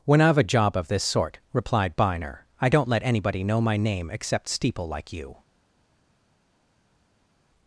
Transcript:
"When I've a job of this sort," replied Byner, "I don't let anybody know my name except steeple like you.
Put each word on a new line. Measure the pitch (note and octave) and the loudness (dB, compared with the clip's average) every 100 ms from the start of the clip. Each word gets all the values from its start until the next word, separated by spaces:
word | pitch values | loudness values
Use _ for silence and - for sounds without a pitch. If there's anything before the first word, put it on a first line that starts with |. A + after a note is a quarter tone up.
"When | - D3+ | 4 6
I've | D#3+ D3 | 6 4
a | |
job | A#2 A#2+ G#2 | 4 2 2
of | F#2+ E2+ | 0 -2
this | G2 | -2
sort," | - A#2+ D#2+ - _ | 0 -2 -2 -6 _
replied | C3 - A#2 F#2+ D#2+ | -4 0 0 0 0
Byner, | G#2 F2 D2+ - _ _ | 0 0 -8 -12 _ _
"I | C3 | 2
don't | D#3 B2 | 2 2
let | A2+ | -2
anybody | B2 A2+ G2 F#2 | 0 0 0 -2
know | F#2+ A2+ | -2 0
my | A2+ G#2 | 0 0
name | G#2+ F#2+ D#2+ | -2 -4 -8
except | G#2+ - A2 - | -10 -4 -4 -4
steeple | - C3 - E2 | -4 -4 -4 -8
like | D2+ - | -8 -10
you. | E2+ C2+ - _ _ _ _ _ _ _ _ _ _ _ _ _ _ _ _ _ _ _ _ _ _ | -12 -12 -16 _ _ _ _ _ _ _ _ _ _ _ _ _ _ _ _ _ _ _ _ _ _